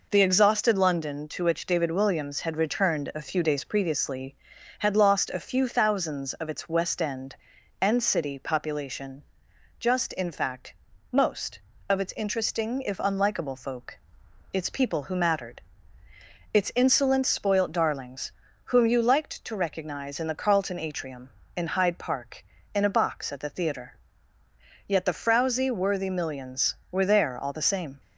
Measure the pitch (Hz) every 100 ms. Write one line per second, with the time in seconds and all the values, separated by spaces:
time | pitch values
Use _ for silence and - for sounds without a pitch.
0 | _ 202 190 180 208 214 - 196 185 175
1 | 151 143 151 - 170 160 - 175 165 170
2 | 208 165 143 143 170 156 160 - 190 151
3 | 139 151 - 185 160 143 - 208 175 151
4 | - 131 131 _ - - - - 208 202
5 | 202 196 - 175 - 254 254 - 214 202
6 | 165 143 135 - 156 139 - 165 170 -
7 | 156 131 135 - _ - _ _ 196 240
8 | - 185 151 139 - 156 156 147 139 -
9 | 135 135 - _ _ _ - _ 233 254
10 | - - 175 - 139 127 - - _ -
11 | _ 254 226 - - - - - - 190
12 | 190 - 208 233 214 - 220 262 240 190
13 | 202 196 202 214 143 131 139 127 - -
14 | - - - - - 190 - - 262 156
15 | 139 185 170 160 120 - - - - -
16 | - - - - - 208 - 247 254 -
17 | 269 269 262 - 202 196 - 165 160 139
18 | 123 131 - - - _ - 247 233 240
19 | 233 285 302 - - 208 165 - 151 143
20 | 139 143 160 156 208 202 190 180 160 -
21 | 135 123 127 - - - 170 185 180 175
22 | - 135 - - - - - 208 202 208
23 | 156 - - 139 147 - 165 135 123 -
24 | _ _ _ _ _ _ - - - 185
25 | 180 170 - 233 262 233 262 214 196 196
26 | 190 185 165 143 131 127 - - _ 185
27 | 190 208 147 123 143 147 - 190 156 135
28 | _